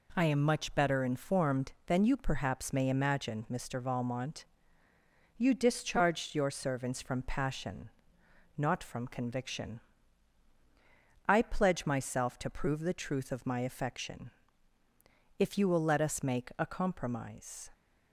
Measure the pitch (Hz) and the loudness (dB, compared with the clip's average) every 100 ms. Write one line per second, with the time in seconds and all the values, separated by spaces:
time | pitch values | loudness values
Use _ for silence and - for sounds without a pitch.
0 | _ - 160 143 147 151 - - 143 135 | _ 0 2 4 2 2 0 0 2 2
1 | 127 127 - 190 151 190 262 - - 175 | 0 -2 0 2 4 2 -2 -8 0 4
2 | 214 277 - - 139 131 - 135 131 131 | 4 4 2 2 0 -2 -2 0 2 2
3 | 143 139 - 110 113 123 - 131 127 123 | 2 0 -2 -6 -6 -8 -6 -6 -2 -2
4 | 123 123 131 - - _ _ _ _ _ | -2 -2 -6 -8 -18 _ _ _ _ _
5 | _ _ _ - 247 254 240 - - - | _ _ _ 0 2 4 4 2 -2 4
6 | 175 160 - 151 139 - 139 127 123 127 | 4 2 -4 0 0 0 -4 -2 -4 -6
7 | - 127 - - 135 - 110 90 - _ | -4 -4 -2 0 0 -4 -8 -10 -14 _
8 | _ _ _ - - - 147 180 - 120 | _ _ _ -20 -14 -2 0 0 -4 -8
9 | 123 - 120 127 - - - 110 _ _ | -6 -4 -4 -4 -6 -8 -8 -10 _ _
10 | _ _ _ _ _ _ _ _ _ - | _ _ _ _ _ _ _ _ _ -20
11 | _ - - 208 247 - 202 170 - 139 | _ -6 4 4 4 4 4 4 0 -2
12 | - 131 123 - 135 - 139 151 160 180 | 0 -2 -2 -2 -10 -2 -2 0 -2 -4
13 | - 139 - 123 - 123 123 - 123 - | -4 -4 -4 -6 -4 -2 -4 -4 -6 -4
14 | - - 123 _ _ _ _ _ _ _ | -10 -10 -16 _ _ _ _ _ _ _
15 | _ _ _ - 196 - 196 170 160 147 | _ _ _ -2 0 2 2 4 4 2
16 | 151 - 139 123 - - 160 - 185 - | 2 0 -2 -2 -4 -6 -6 -2 -4 -2
17 | 120 117 107 110 - - - - _ _ | -6 -6 -8 -14 -16 -16 -16 -20 _ _
18 | _ | _